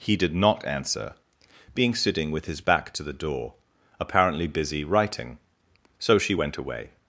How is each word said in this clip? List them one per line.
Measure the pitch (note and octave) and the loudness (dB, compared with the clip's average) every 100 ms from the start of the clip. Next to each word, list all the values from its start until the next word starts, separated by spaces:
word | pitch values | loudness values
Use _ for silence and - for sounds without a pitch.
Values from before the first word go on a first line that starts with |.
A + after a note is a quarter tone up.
He | - | 2
did | G2+ F2 | 2 2
not | E2+ G#2 - | 4 4 2
answer, | - C#2 C#2 - G#1+ - _ _ _ - - - | -4 -6 -4 -6 -8 -14 _ _ _ -20 -8 0
being | A#2+ | 0
sitting | A#2 - E2 D2+ | 2 0 0 -2
with | D#2 - | -4 -6
his | D#2+ | -4
back | - D#2+ - | 2 2 0
to | - | -10
the | D2 | -10
door, | C2+ D#2 C2+ A#1 _ _ _ _ _ | -6 -4 -4 -6 _ _ _ _ _
apparently | - G2 F#2 D2+ E2+ | 2 4 4 2 -2
busy | D#2 D2 D2+ | -2 -2 -4
writing. | D2 G#2 G#2 - E2+ A#1 _ _ _ _ _ _ | 2 2 2 -4 -10 -14 _ _ _ _ _ _
So | - G#2 | 2 2
she | - | 4
went | F2+ D2 C#2+ | -2 -2 -4
away. | C2+ A#1+ C#2 _ | -8 -10 -12 _